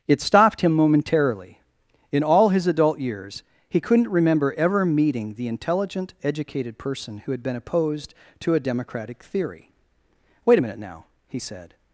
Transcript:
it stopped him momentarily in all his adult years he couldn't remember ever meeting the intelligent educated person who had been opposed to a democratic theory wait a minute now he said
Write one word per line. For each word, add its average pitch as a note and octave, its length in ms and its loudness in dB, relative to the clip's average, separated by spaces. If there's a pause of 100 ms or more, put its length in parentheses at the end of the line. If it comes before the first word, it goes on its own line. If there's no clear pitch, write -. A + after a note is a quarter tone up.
it C#3+ 140 2
stopped G#3 400 4
him E3+ 120 2
momentarily D3 880 0 (500)
in C#3+ 120 0
all F3+ 260 4
his F#3 180 2
adult D#3 320 2
years G2+ 440 -8 (260)
he F3+ 100 0
couldn't A#3 300 2
remember D#3+ 440 2
ever F#3 320 0
meeting C#3+ 500 0
the A#2+ 120 -6
intelligent F3+ 680 -4 (100)
educated C#3+ 540 -6
person B2 420 -10
who C#3 120 -8
had B2+ 140 -6
been B2+ 120 -4
opposed D3+ 580 -4 (260)
to E3 140 0
a D#3 60 2
democratic A#2+ 600 -6
theory B2+ 480 -8 (760)
wait A#3 120 8
a F#3+ 40 2
minute G#2+ 180 -4
now F2+ 280 -14 (220)
he B2+ 120 -8
said F2+ 380 -12 (180)